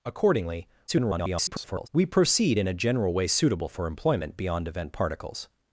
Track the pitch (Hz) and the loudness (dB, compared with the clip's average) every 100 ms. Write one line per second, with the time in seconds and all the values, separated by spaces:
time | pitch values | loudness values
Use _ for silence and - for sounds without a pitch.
0 | 123 - 208 131 85 85 - _ - 165 | -10 2 4 4 0 -6 -10 _ -2 0
1 | 120 85 87 87 - - - 95 - 156 | 2 0 0 0 -2 -6 -6 -8 -2 0
2 | 190 - 170 - 202 104 92 90 113 127 | 2 2 2 2 2 2 0 0 0 2
3 | 98 90 92 - 151 90 80 - 85 80 | 2 2 0 2 2 2 -4 -4 -6 -2
4 | 156 131 78 - 92 85 82 85 78 - | 0 0 -2 -4 -2 -2 -4 -6 -8 -2
5 | 87 73 - - - _ _ | -2 -2 -10 -12 -16 _ _